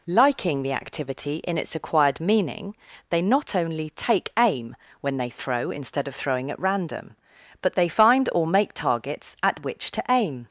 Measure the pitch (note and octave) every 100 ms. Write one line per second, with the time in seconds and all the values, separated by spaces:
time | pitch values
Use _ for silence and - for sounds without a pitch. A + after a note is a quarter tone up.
0 | - F#3 C#4 C4+ F#3 C#3 C3+ C3 - -
1 | C#3 C3+ C#3+ D#3 - E3+ - - - D#3+
2 | C#3+ - E3+ A3 D#3 - F#3+ - - -
3 | _ E3+ F#3 C4+ - F#3+ E3 D#3+ D#3 -
4 | - G3+ - - A#3 C3+ A#2 - - _
5 | C#3 C3+ B2 - - B2 D3 F3+ C3 D3+
6 | C#3 C3+ C#3+ B2+ C3+ - F#3 G3 E3 G#2+
7 | - - _ _ - - - - F3 -
8 | A3 C4 C4 F3 D#3+ F#3+ G#3 - D3+ A#2+
9 | C3+ - - - G3 - C#3+ - - -
10 | - B3+ G3 B2+ A#2+